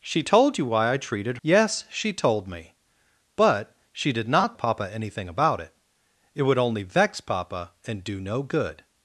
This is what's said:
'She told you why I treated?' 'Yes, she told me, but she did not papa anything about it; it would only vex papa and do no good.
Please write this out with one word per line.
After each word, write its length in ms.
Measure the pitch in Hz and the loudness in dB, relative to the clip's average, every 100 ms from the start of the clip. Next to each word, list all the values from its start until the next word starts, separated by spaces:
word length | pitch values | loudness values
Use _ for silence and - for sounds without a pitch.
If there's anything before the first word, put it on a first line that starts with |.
'She 200 | - 165 | -2 -4
told 360 | 143 214 285 233 | 4 6 6 2
you 60 | |
why 260 | 131 110 117 | 0 2 2
I 40 | 139 | 0
treated?' 420 | - 101 104 123 | -4 -4 -4 -4
'Yes, 420 | 156 190 220 - - | 2 4 4 -4 -8
she 240 | - 214 | -6 -6
told 340 | 196 135 107 95 | 0 0 0 -4
me, 260 | 87 78 _ _ _ _ _ _ - | -14 -14 _ _ _ _ _ _ 2
but 400 | 214 104 110 _ _ | 4 2 -4 _ _
she 180 | - 156 | -4 -2
did 160 | 117 110 | -2 2
not 300 | 160 233 | 2 2
papa 340 | - 117 110 98 | -2 -2 -2 -4
anything 360 | 110 107 110 90 | -6 -8 -8 -8
about 320 | 87 156 107 | 0 0 0
it; 120 | 82 _ _ _ _ _ _ | -8 _ _ _ _ _ _
it 80 | - | -2
would 160 | 135 127 | 2 2
only 240 | 120 107 | 2 -2
vex 380 | 92 175 202 - | -2 2 2 -2
papa 520 | - 95 90 92 87 _ - | -6 -4 -4 -8 -10 _ -10
and 180 | 104 | -10
do 160 | 92 98 | -8 -8
no 220 | 95 120 | -4 -6
good. 420 | 139 160 95 - _ _ | -2 -2 -4 -8 _ _